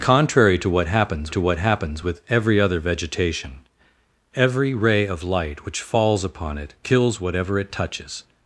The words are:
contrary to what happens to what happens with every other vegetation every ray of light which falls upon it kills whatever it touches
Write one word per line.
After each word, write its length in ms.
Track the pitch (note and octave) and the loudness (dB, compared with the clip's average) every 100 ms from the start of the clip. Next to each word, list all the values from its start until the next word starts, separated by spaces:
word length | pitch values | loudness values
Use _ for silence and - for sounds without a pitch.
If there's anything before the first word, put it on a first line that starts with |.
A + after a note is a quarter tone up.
contrary 560 | - C3 D3+ C3+ G#2+ F2+ | 4 2 4 6 6 4
to 100 | F#2+ | 2
what 200 | F2 E2 | 0 2
happens 440 | A2 G#2 E2 D2+ | 0 0 -2 -4
to 100 | G2 | -2
what 200 | F2 E2 | 0 0
happens 440 | F#2 G#2 D#2 D2+ | 0 0 -4 -6
with 200 | F2 E2 - | -6 -8 -2
every 280 | A#2 G#2+ G#2 | 0 2 2
other 220 | G2+ F2 | 2 0
vegetation 760 | E2 E2 E2+ - F2 D#2+ D2 C#2 _ _ _ _ _ _ _ C3+ | -2 -4 -4 -2 -2 -2 -10 -16 _ _ _ _ _ _ _ 0
every 380 | C3 B2+ C#3 | 2 2 -2
ray 320 | B2 A2 G#2 G2+ | 2 2 2 0
of 160 | E2+ | -4
light 440 | F2+ F#2 D#2 D2+ - | -2 -2 -2 -8 -10
which 160 | - | -10
falls 420 | - A#2 A2 G#2 | -2 2 4 2
upon 340 | F2+ - D#2+ D2 | -2 -6 -8 -8
it 160 | D2 - | -10 -14
kills 380 | - B2+ B2 G2 | 0 2 2 0
whatever 400 | F2+ F2+ F#2 G2 | -2 -2 0 -2
it 140 | G2+ | -4
touches 500 | - F#2 - - - - _ | -6 -6 -6 -12 -16 -18 _